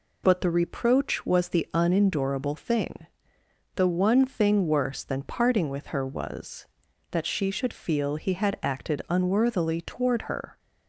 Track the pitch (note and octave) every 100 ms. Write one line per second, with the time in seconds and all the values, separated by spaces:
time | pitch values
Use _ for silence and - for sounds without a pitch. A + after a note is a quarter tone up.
0 | _ _ F#3 F3+ F3+ E3+ E3+ - A#3 C4
1 | - - - F3+ F3+ E3+ - E3 E3+ F#3
2 | G3 D#3 C3+ C#3 C#3+ D#3 - A#3 - -
3 | - _ _ _ _ _ _ - F#3 E3+
4 | G3+ B3+ C4 - G#3 G#3 E3+ D3+ C3 C3+
5 | - C#3 - - B3 A#3 D3+ C#3 - C#3
6 | C3+ C3+ C#2 - - - - _ _ _
7 | _ F3 - - G3 - B3+ - - D3+
8 | C#3+ D3+ - F3+ G3+ - C#3+ C3 - D3
9 | - F3+ F3+ G3 A#3 G3 E3 E3 - -
10 | B3 A#3+ - - - - _ _